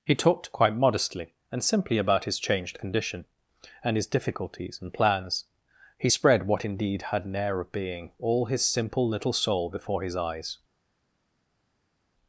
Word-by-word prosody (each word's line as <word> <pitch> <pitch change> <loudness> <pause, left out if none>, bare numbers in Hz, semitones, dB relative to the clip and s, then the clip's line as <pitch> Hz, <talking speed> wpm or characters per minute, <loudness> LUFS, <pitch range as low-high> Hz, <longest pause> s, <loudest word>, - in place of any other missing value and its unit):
He 150 - +4
talked 170 +6 +2
quite 110 -2 +4
modestly 100 -9 +1 0.2
and 125 - -4
simply 190 - +3
about 100 -2 +3
his - - -1
changed 90 -2 -2
condition 95 -5 -3 0.6
and 120 -2 +1
his 110 - 0
difficulties - - -4
and 90 - -11
plans. 95 -5 +2 0.5
He - - +1
spread 95 - +6
what 105 +1 0
indeed 100 -1 -3
had 105 - -3
an 95 0 -8
air 100 -1 -1
of 90 0 -11
being 90 -4 -6
all 120 +1 +1
his 130 -2 +1
simple 120 +1 +2
little 110 +4 -1
soul 85 -6 +1
before 100 0 -4
his 90 -1 -5
eyes. 80 -2 -5
100 Hz, 155 wpm, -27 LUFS, 90-115 Hz, 0.6 s, spread